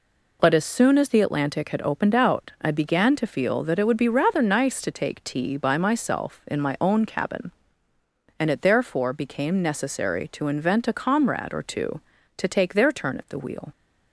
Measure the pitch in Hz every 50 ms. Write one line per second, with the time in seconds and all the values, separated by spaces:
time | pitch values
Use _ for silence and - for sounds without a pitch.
0 | _ _ _ _ _ _ _ _ - 165 160 156 - - - - 247 262 277 285
1 | 285 - - 220 202 - - 147 143 147 - 156 151 - - - - 151 143 _
2 | 214 208 214 240 262 196 143 - _ - - _ - 156 151 156 151 - 165 170
3 | 202 254 294 277 240 - - - 127 110 120 123 - 156 165 190 208 226 240 226
4 | 240 233 226 262 330 466 440 330 247 202 196 226 269 269 - - - 156 - -
5 | 143 139 - - _ - - 131 127 - 135 143 - 131 135 160 180 202 233 226
6 | - - - - - - - - _ - 147 147 143 139 131 - - 185 208 220
7 | 220 - - - - - - - - 180 _ _ _ _ _ _ _ _ _ _
8 | _ _ _ _ _ _ _ _ 156 156 143 123 - 185 214 247 254 - - 139
9 | 127 127 131 147 143 - - - 143 151 185 196 175 156 147 - - 139 - -
10 | - 98 85 87 - 156 - - 147 147 143 147 151 170 196 233 233 240 214 -
11 | - 254 269 311 294 196 131 - - - - 78 - - - - 64 - - 156
12 | _ _ _ _ _ _ _ - - 185 - 208 185 180 - 202 240 302 - -
13 | - 135 127 - - _ 147 139 135 - - - - 151 - _ _ _ _ _
14 | _ _